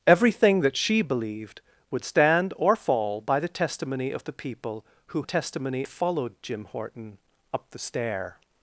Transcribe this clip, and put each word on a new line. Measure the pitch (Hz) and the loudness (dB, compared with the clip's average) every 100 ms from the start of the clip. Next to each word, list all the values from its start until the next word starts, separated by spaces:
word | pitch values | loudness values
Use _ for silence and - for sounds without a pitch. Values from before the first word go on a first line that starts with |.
| - | 8
Everything | 175 233 - 208 196 | 6 6 6 4 6
that | 135 | 2
she | - - 220 | 0 0 0
believed, | 160 127 110 107 107 - _ _ _ | 0 -2 -2 -8 -12 -18 _ _ _
would | 127 | -8
stand | - - 151 170 185 - | 0 4 6 4 0 0
or | 170 | 2
fall | 226 - 123 104 107 | 2 2 0 0 -4
by | 113 143 | 0 0
the | 170 | 0
testimony | - 170 - 143 131 131 | -4 -4 -4 -6 -4 -4
of | - | -6
the | - | -10
people | 135 139 113 117 110 _ _ _ | -10 -10 -8 -8 -10 _ _ _
who | 156 | -6
testimony | 143 170 - 156 135 131 135 | -2 -4 -4 -6 -6 -6 -8
followed | - 180 165 120 _ | -4 -2 -2 -4 _
Jim | - 107 104 | -10 -10 -8
Horton | 123 110 123 110 104 _ _ _ | -10 -10 -12 -16 -18 _ _ _
up | 135 _ | -8 _
the | 127 | -14
stair. | - 131 117 98 90 - _ _ | -8 -6 -4 -4 -8 -12 _ _